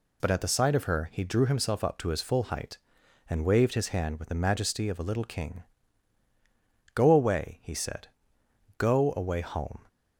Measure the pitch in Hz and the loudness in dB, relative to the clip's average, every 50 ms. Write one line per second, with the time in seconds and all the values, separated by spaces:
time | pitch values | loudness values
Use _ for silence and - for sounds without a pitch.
0 | _ _ _ _ - 92 92 87 - - - - 123 143 147 139 - - 85 78 | _ _ _ _ 0 0 0 0 0 -2 0 2 2 2 2 0 0 0 0 0
1 | 78 - - - 95 90 - 113 131 123 139 123 - - 107 - - - - - | -2 -4 -6 -6 -6 0 2 2 2 2 2 0 0 -2 -2 -2 -2 -4 -4 -4
2 | - 87 80 - - - 135 127 110 - 85 - - - - - _ _ _ _ | -4 -4 -4 -4 -2 -2 -2 -2 -2 -2 -6 -6 -6 -12 -16 -20 _ _ _ _
3 | _ _ _ _ _ - 87 80 78 90 101 113 127 120 - 117 101 - - 92 | _ _ _ _ _ -4 -2 0 2 4 6 6 6 4 2 -2 -4 -2 -2 -2
4 | 80 80 78 78 82 - 85 82 90 95 104 104 101 - - - 107 104 98 - | -2 -2 -4 -6 -6 -6 -2 0 2 0 0 0 -2 -4 -2 -2 -4 -4 -4 -4
5 | 82 92 110 117 110 - - - 80 73 80 87 - _ _ _ _ _ _ _ | -4 -4 -4 -4 -4 -6 -6 -8 -8 -8 -10 -14 -18 _ _ _ _ _ _ _
6 | _ _ _ _ _ _ _ _ _ _ _ _ _ _ _ _ _ _ _ - | _ _ _ _ _ _ _ _ _ _ _ _ _ _ _ _ _ _ _ 4
7 | 120 151 165 151 127 110 98 80 - - 82 - _ - 80 - - - - - | 6 8 8 6 6 4 2 0 -2 -6 -12 -14 _ -8 -8 -6 -6 -8 -8 -12
8 | - - _ _ _ _ _ _ _ _ _ _ _ _ - _ 104 113 123 135 | -14 -18 _ _ _ _ _ _ _ _ _ _ _ _ -6 _ 2 4 4 4
9 | 139 143 - - 92 90 87 85 82 - - 80 69 - - - - - _ _ | 2 2 0 -2 -2 -2 -2 -2 -2 -4 -6 -6 -6 -6 -10 -14 -18 -20 _ _
10 | _ _ _ | _ _ _